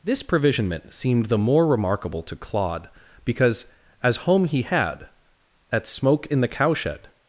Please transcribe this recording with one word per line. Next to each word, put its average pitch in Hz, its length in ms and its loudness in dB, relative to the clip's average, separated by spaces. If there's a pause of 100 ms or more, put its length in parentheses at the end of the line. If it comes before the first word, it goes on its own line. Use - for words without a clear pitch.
This 240 200 -2
provisionment 135 680 0
seemed 120 340 0
the 113 100 2
more 135 300 4
remarkable 98 560 0
to - 120 -10
Claude 87 540 -6 (340)
because 120 480 0 (300)
as 123 160 0
home 190 280 2
he 135 180 -2
had 113 480 -4 (640)
at 110 140 -2
smoke 143 420 0
in 139 120 0
the 123 80 2
cowshed. 139 600 -2 (200)